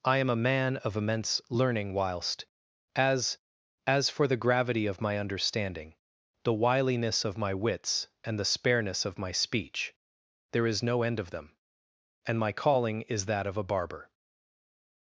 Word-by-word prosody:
I 130 Hz, +1 st, +4 dB
am 130 Hz, -2 st, +3 dB
a 115 Hz, 0 st, 0 dB
man 130 Hz, 0 st, +2 dB
of 110 Hz, -4 st, -4 dB
immense 110 Hz, 0 st, 0 dB
learning 115 Hz, -5 st, 0 dB
whilst, 95 Hz, -3 st, -2 dB, 0.5 s
as 130 Hz, -2 st, +3 dB, 0.5 s
as 135 Hz, 0 st, +4 dB
for 150 Hz, -, +2 dB
the 135 Hz, -2 st, +2 dB
gravity 120 Hz, -2 st, +2 dB
of 95 Hz, -3 st, -5 dB
my 105 Hz, -1 st, 0 dB
understanding, 95 Hz, -4 st, -2 dB, 0.5 s
the 120 Hz, -, +2 dB
wiliness 120 Hz, 0 st, +2 dB
of 110 Hz, -2 st, -4 dB
my 100 Hz, -3 st, -1 dB
wits 105 Hz, +5 st, 0 dB, 0.2 s
and 110 Hz, -2 st, -4 dB
the 100 Hz, -, -1 dB
spareness 115 Hz, -5 st, +2 dB
of 100 Hz, 0 st, -6 dB
my 95 Hz, -2 st, -5 dB
speech, -, -, -1 dB, 0.6 s
there 115 Hz, 0 st, +2 dB
is 110 Hz, -3 st, +1 dB
no 120 Hz, 0 st, +1 dB
end 115 Hz, -1 st, -1 dB
of 95 Hz, -4 st, -7 dB
them; 80 Hz, +1 st, -12 dB, 0.7 s
and 115 Hz, -1 st, 0 dB
my 105 Hz, -2 st, 0 dB
calling 120 Hz, -7 st, +2 dB
is 105 Hz, -5 st, -1 dB
that 100 Hz, -2 st, -1 dB
of 100 Hz, +1 st, -5 dB
a 105 Hz, -, -1 dB
barber. -, -, -4 dB
110 Hz, 165 wpm, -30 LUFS, 100-125 Hz, 0.7 s, I